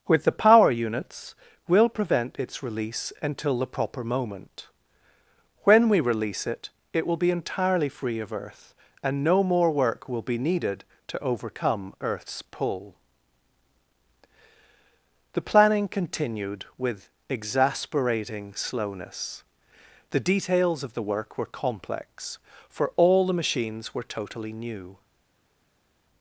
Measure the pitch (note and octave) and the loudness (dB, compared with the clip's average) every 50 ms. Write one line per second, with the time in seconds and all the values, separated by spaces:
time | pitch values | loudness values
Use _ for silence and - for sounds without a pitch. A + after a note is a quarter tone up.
0 | _ - E3 D3+ - E3+ - - - G#3+ A3+ A3+ G3+ D#3 A#2+ A#2 A#2 A2 A2 B2+ | _ 2 2 2 2 -2 -2 4 6 8 8 10 8 6 4 0 -2 -2 -2 -4
1 | - _ - - - - - _ - - _ _ _ - F3 G3+ A3+ A#3 - - | -6 _ -16 -16 -16 -16 -20 _ -20 -20 _ _ _ 4 6 6 6 4 2 -4
2 | G#3 D#3 D#3 B2 A#2+ B2+ - - C3 - - - - B2 A2 A2 A2 A2 A2+ - | 0 0 2 0 0 -2 -6 -8 -8 -6 -6 -8 -6 -4 -4 -4 -4 -4 -6 -8
3 | - - - - - C#3+ C#3+ - - D3 C3 A#2+ C3 - - - A#2 - - C3 | -10 -10 -10 -6 -4 -4 -4 -2 -2 -2 0 0 -2 -4 -2 -4 -4 -4 -4 -8
4 | A#2 A2+ A#2+ C3+ B2 A2 G2+ G2 G#2 - _ - - - _ _ _ _ _ _ | -4 -2 -2 -2 -2 -4 -8 -12 -14 -18 _ -20 -20 -20 _ _ _ _ _ _
5 | _ _ _ _ _ _ _ _ _ _ _ _ - G3 G#3 A3+ A#3+ A3+ G#3+ F3+ | _ _ _ _ _ _ _ _ _ _ _ _ 6 6 6 8 8 6 4 4
6 | B2+ A#2+ A2+ A2 G#2+ G#2 F#2+ - - B2 A#2 - - - _ _ _ _ - E3 | 4 2 2 0 0 -4 -4 -6 -6 -6 -6 -6 -10 -20 _ _ _ _ -2 -2
7 | C#3+ D#3+ E3+ D3+ F3 F3 F3 F3 E3+ - - - F#3 F#3 F#3 F3+ D3+ C#3 - - | 0 0 -2 2 2 0 0 0 -4 -6 -4 -2 0 2 2 2 0 -2 -4 -4
8 | C#3 B2 A2+ A2+ A2 G2 A2 G2+ G#2+ G#2 - - - - _ _ _ _ _ _ | -4 -4 -2 -4 -4 -6 -6 -8 -8 -10 -14 -18 -20 -20 _ _ _ _ _ _
9 | - C3+ C#3 C#3 C#3 D#3 F3+ G3 G3 F#3 F3+ F3 F3 E3 D3+ C#3+ C3 A#2 - - | -4 -2 -2 0 2 4 4 4 4 2 2 4 4 2 4 4 2 2 2 -2
10 | - - B2 A#2 G#2+ - A#2+ A#2 B2+ D#3 F#3 E3 B2 G2+ G2 F#2+ - _ _ _ | -6 -6 -6 -4 -2 -2 -2 0 0 0 0 0 0 -2 -4 -4 -10 _ _ _
11 | _ - - - - A2 A#2+ G#2+ - A2 _ - E3+ D3 A#2 G#2 F#2+ F#2+ - _ | _ -10 -8 -4 -2 -2 -2 -2 -4 -10 _ -2 -2 0 0 -2 -6 -10 -10 _
12 | C#3 A#2+ G#2 F2+ - - - - - _ - - C#3+ B2 G2+ F#2 G2+ G2+ F2+ _ | -4 -4 -4 -4 -6 -14 -14 -14 -14 _ -6 -4 -2 -2 -2 -4 -8 -14 -20 _
13 | _ _ _ _ _ _ _ _ _ _ _ _ _ _ _ _ _ _ _ _ | _ _ _ _ _ _ _ _ _ _ _ _ _ _ _ _ _ _ _ _
14 | _ _ _ _ _ _ _ _ - _ _ _ _ _ _ _ _ _ _ _ | _ _ _ _ _ _ _ _ -20 _ _ _ _ _ _ _ _ _ _ _
15 | _ _ _ _ _ _ - E3+ - - - G#3 G#3 G#3+ G#3+ G#3 G#3 F#3+ - G3+ | _ _ _ _ _ _ -6 -4 -4 4 6 6 8 8 4 0 -2 -2 -2 -2
16 | F3+ F3+ - - D#3 A#2+ A2+ G#2+ G2+ G2 G#2 G2+ - - _ - B2+ B2 A2 F#2+ | -2 -2 -2 -4 -4 -4 -2 -4 -4 -4 -6 -8 -12 -20 _ -4 -2 -2 -2 -4
17 | - _ _ _ _ - C#3 A2+ G#2+ G#2+ A2+ C3 C3 C#3 C3+ - - - - D3 | -12 _ _ _ _ -8 -8 -8 -6 -4 2 2 2 2 2 -6 -10 -4 -2 0
18 | B2+ B2 A#2 A2+ G#2+ - A2 G#2 G2+ G2+ G2+ - - - - A#2+ G#2+ G2+ G2 F#2 | 0 0 0 -2 -4 -6 -8 -10 -10 -10 -10 -10 -8 -6 -4 -4 -4 -4 -4 -8
19 | F2+ F#2+ - - - - - - _ _ _ _ _ _ _ - - - - - | -10 -12 -10 -12 -12 -12 -12 -16 _ _ _ _ _ _ _ -20 -20 -20 -20 -20
20 | _ _ - C#3 A2 F3 F#3+ G3 - - F#3 F3+ F3+ F3 E3 C3+ C3+ A#2+ - B2 | _ _ -4 -2 0 2 0 0 2 2 2 2 4 2 0 -2 -6 -8 -6 -6
21 | G#2+ G2+ G#2 G#2 G#2+ _ - - A2+ - - - - C3 A2+ F#2+ - - A2 G#2+ | -2 -2 -2 -2 -2 _ -6 -8 -6 -6 -6 -4 -4 -4 -4 -4 -6 -8 -8 -8
22 | - _ _ - - - - - _ - - - - _ - - D3+ - _ - | -8 _ _ -14 -12 -12 -12 -14 _ -20 -20 -20 -20 _ -2 -2 -2 0 _ 4
23 | E3+ F3+ F#3 F#3+ F#3 F#3 F3+ F3 D3+ - - C3+ A#2 A2 A2 A2+ A2 - - C3 | 6 6 6 4 4 2 0 -2 -2 -2 -2 -2 -2 -4 -4 -8 -10 -8 -8 -8
24 | A#2 _ - A2+ G#2 G2 - A#2 A2 A2 A2 A2 A#2 A#2+ A2+ G2 F#2 F2+ G2 _ | -8 _ -8 -8 -8 -6 -8 -8 -8 -8 -8 -8 -8 -8 -8 -8 -12 -14 -18 _
25 | _ _ _ _ _ _ _ _ _ _ _ _ _ _ _ _ _ _ _ _ | _ _ _ _ _ _ _ _ _ _ _ _ _ _ _ _ _ _ _ _
26 | _ _ _ _ | _ _ _ _